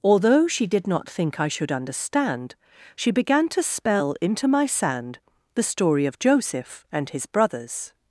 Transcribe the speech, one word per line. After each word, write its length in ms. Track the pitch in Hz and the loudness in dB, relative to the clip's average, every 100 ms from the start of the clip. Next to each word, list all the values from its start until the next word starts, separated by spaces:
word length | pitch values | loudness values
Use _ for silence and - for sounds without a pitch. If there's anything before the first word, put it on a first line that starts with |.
Although 440 | 196 202 220 285 330 | 4 4 6 4 4
she 180 | - | 0
did 220 | 202 202 196 | 0 0 0
not 220 | 175 - | -2 -2
think 300 | - 160 - | -4 -2 0
I 80 | 151 | -4
should 240 | - 147 | -2 -4
understand, 840 | 135 127 - - 285 262 123 127 - _ - - | -4 -4 -8 -2 -2 0 -4 -8 -16 _ -20 -20
she 160 | - 240 | -4 0
began 380 | 226 240 285 320 | 0 2 2 2
to 120 | - | 0
spell 540 | 320 - 226 175 143 - | -2 -2 0 0 0 -2
into 260 | 175 214 269 | -2 0 2
my 180 | 285 | 2
sand 540 | 285 - 170 127 120 123 _ _ _ | 2 0 -2 -2 -8 -14 _ _ _
the 80 | - | -4
story 420 | - - 180 143 | -2 0 2 2
of 120 | 139 - | 0 0
Joseph 680 | 254 277 - 131 - - _ | 2 2 2 -8 -10 -18 _
and 180 | 151 143 | -6 -4
his 160 | 139 | -8
brothers. 680 | - 202 220 120 117 - - _ _ | -4 0 0 0 -10 -12 -14 _ _